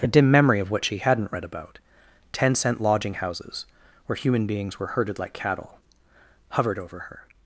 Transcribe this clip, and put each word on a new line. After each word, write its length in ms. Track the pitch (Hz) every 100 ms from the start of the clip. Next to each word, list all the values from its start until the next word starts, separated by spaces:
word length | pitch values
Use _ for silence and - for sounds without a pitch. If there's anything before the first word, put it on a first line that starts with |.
A 60 | 127
dim 240 | 147 135
memory 280 | 143 143 101
of 120 | 95
what 120 | 104
she 140 | - 101
hadn't 340 | 131 123 101
read 120 | 90
about 360 | 87 82 78 - _ _ _ _ _
ten 240 | - 131
cent 260 | 131 123 117
lodging 340 | 107 107 104
houses, 500 | 95 92 87 - - - _ _ _ -
where 80 |
human 320 | 117 135 123 104
beings 320 | 104 101 -
were 80 | 95
herded 320 | - 104 95
like 140 | 90
cattle, 460 | - 101 95 - - _ _ _ _ _ _ _
hovered 300 | - 117 95
over 200 | 87 90
her. 200 | - - - -